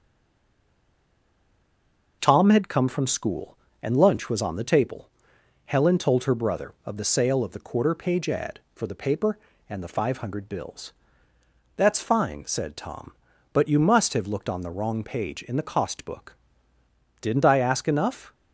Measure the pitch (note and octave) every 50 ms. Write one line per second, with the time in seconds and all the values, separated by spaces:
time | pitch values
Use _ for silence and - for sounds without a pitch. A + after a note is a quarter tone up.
0 | _ _ _ _ _ _ _ _ _ _ _ _ _ _ _ _ _ _ _ _
1 | _ _ _ _ _ _ _ _ _ _ _ _ _ _ _ _ _ _ _ _
2 | _ _ _ _ - - C3+ D#3 F#3+ G3+ G#3+ A3 F#3+ _ - C#3+ B2+ B2+ - -
3 | C3+ B2 - - - A2+ F2 D2+ - - - _ _ _ _ _ - A2+ A#2+ C3
4 | F3 G3+ C3+ G2 - - A#2+ G2+ G#2+ E2+ D#2+ F#2 A#2 - F3 D3 A#2 - - -
5 | - _ _ _ _ _ _ _ _ _ _ _ _ - - C3+ C#3+ E3+ F#3 F3
6 | - D3 B2+ B2+ - C3+ B2 A#2 A#2 G#2+ F2 D2 C#2 - - _ _ A#2 G#2 G#2
7 | G#2 - - C3+ B2 B2+ C3+ C3 A#2 F2+ - F#2+ _ - - A#2 A#2+ D#3 E3 -
8 | - F3+ F3 F3+ D#3 E3 A#2+ F2+ - - - - _ _ _ - A#2+ F#2+ - -
9 | - C#3 D3 - - G#3+ G#3 _ _ _ _ _ _ - G#2 G2 F2 E2+ - G#2+
10 | G#2+ B2 C3 - - G2+ F#2+ G#2 G2 G2+ G2+ F2 C2+ - - - - - _ _
11 | _ _ _ _ _ _ _ _ _ _ _ _ _ _ _ - G3 G#3 - -
12 | - - A3+ A3+ F3+ G2 D2 D2 D2 - - - F2+ D2+ D2+ - - F2 D2 -
13 | - - _ _ _ _ _ _ _ _ _ C#3+ D3 D3+ D3 D3 D3+ F3+ A#3 A3+
14 | - - - A#2 F#2+ G2+ G#2 F#2+ - - F#2+ F2+ F2+ E2+ F2 F#2+ G#2+ A2+ A2+ A2
15 | G#2+ - - B2 G#2 D#2 C#2 - - - A#2+ D3 D#3 - - D3 A2 - - -
16 | - - E2 - _ - - _ _ _ _ _ _ _ _ _ _ _ _ _
17 | _ _ _ _ - G#2+ A2+ C#3 C#3 D3 C3+ C3+ B2 B2 C3 - - - D3 C#3+
18 | E3+ A#3+ - - - - _ _ _ _